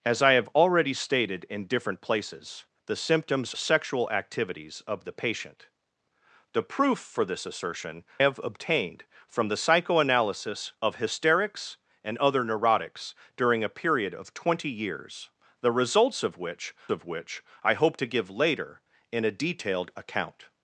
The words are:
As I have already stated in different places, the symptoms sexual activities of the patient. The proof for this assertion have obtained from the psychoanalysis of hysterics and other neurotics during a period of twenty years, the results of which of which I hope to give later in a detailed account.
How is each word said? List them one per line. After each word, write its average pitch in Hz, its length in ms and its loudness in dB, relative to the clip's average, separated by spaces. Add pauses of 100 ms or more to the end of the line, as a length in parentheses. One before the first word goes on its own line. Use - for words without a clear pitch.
As 120 200 2
I 135 100 8
have 123 220 4
already 165 380 4
stated 104 540 -2
in 104 200 -8
different 110 340 -4
places, - 640 -6 (220)
the - 80 -2
symptoms 156 580 -2
sexual 139 560 0
activities 92 800 -6
of 107 160 -6
the 85 80 -10
patient. - 540 -8 (880)
The 117 80 2
proof 269 360 2
for - 280 -2
this 87 200 -6
assertion 87 580 -8 (160)
have 139 240 4
obtained 101 640 -4 (220)
from 113 200 -2
the 101 100 0
psychoanalysis 135 1200 2
of 107 180 0
hysterics 165 800 0 (260)
and 107 160 -6
other 135 240 4
neurotics 110 720 2 (200)
during 117 280 2
a - 140 -4
period 120 360 0
of - 220 -14
twenty 165 340 0
years, 98 600 -8 (300)
the 123 100 4
results 127 500 4
of 92 160 -2
which 85 380 -8 (120)
of 87 160 -2
which 82 400 -8 (180)
I 110 120 4
hope 151 220 2
to 131 100 -4
give 110 240 -2
later 135 500 -2 (300)
in 117 140 -2
a 107 60 2
detailed 104 640 -4
account. - 520 -6 (180)